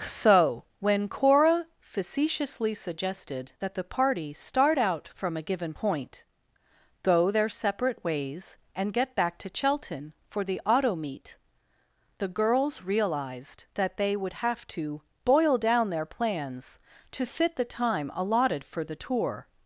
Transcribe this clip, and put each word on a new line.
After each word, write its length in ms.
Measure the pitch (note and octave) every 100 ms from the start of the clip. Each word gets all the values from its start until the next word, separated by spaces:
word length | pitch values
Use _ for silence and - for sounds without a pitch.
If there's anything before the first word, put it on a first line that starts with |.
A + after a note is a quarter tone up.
So 600 | - - A3 F#3+ D#3 A#2+ _ _
when 280 | G3+ G3+ G#3
Cora 600 | - C4+ C#4 D#4 E4+ E4 _
facetiously 920 | - - F3+ - D4+ - F#3 - A3
suggested 760 | G#3 - E3 F#3 F#3+ - C3 C3 _
that 160 | F#3+
the 80 | -
party 500 | F3+ - C4+ G#3 D3+
start 460 | D3 - B3+ C#4+ D4+
out 280 | G#3 E3 -
from 280 | - F3+ E3
a 60 |
given 320 | D#3 F#3 E3
point, 500 | D#3 G#3+ D3+ B2 - _ _ _ _ _ _ _ _
go 280 | F#3+ E3+ F3+
their 180 | G#3 G#3+
separate 520 | - G#3 G3+ B3 -
ways 560 | F3 D3+ C#3 D#3 - - _
and 200 | - G3
get 220 | A3+ B3+ -
back 220 | F3 -
to 100 | F#3+
Chelton 640 | - C#4 C#4+ - C#3 D3+ - _
for 200 | G#3 F#3+
the 160 | F#3 -
auto 300 | B3 C4+ E3+
meet, 400 | D3 C3+ - - _ _ _ _ _ _ _ _
the 120 | F#3+
girls 540 | F3+ A3 B3+ C#4+ -
realized 840 | F#3 G#3+ G3+ D3 C3+ B2+ C#3 - -
that 240 | - F#3+ -
they 180 | G3+ G3+
would 180 | F#3+
have 320 | - A#3 A#3 -
to 340 | - D3+ D3 _ _ -
"boil 320 | C#4+ D#4+ B3+
down 320 | A3 A#3+ G#3+
their 160 | E3 D#3
plans" 760 | - A#3 F3+ C#3 B2+ - - _ - _
to 140 | - B3
fit 320 | - E4 -
the 80 | A#3+
time 440 | - A#3+ F3+ C#3+
allotted 480 | - F#3+ A3+ B3+ D3
for 220 | - -
the 120 | D#3
tour. 520 | D#3 - B3 D#3+ G#2+ - _